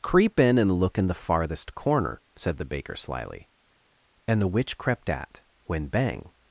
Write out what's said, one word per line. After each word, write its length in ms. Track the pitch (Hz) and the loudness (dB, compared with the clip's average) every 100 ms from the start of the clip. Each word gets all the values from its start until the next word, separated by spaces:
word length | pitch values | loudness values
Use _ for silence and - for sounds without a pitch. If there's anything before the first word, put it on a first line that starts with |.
"Creep 380 | - 180 214 - | 4 4 4 4
in 180 | 127 123 | 6 6
and 140 | 101 | 4
look 260 | 90 90 - | 4 2 2
in 100 | 95 | 0
the 60 | |
farthest 640 | 87 - 82 80 80 - | -2 0 0 0 -6 -8
corner," 460 | - 143 147 69 57 _ | -4 0 0 0 -8 _
said 220 | - - 71 | -6 -4 -4
the 80 | |
baker 300 | 67 71 - | -6 -8 -8
slyly, 520 | - - 64 50 50 - _ _ _ _ _ _ _ - | -12 -8 -8 -8 -14 -18 _ _ _ _ _ _ _ -2
and 140 | 110 | 2
the 60 | 95 | 2
witch 300 | 101 135 - | 0 -2 -4
crept 320 | - 120 - | -4 -4 -4
at 320 | 69 - - _ _ | -6 -8 -18 _ _
when 220 | - 80 71 | -6 -6 -2
Bang 440 | 107 131 62 50 _ _ | -2 -2 -6 -14 _ _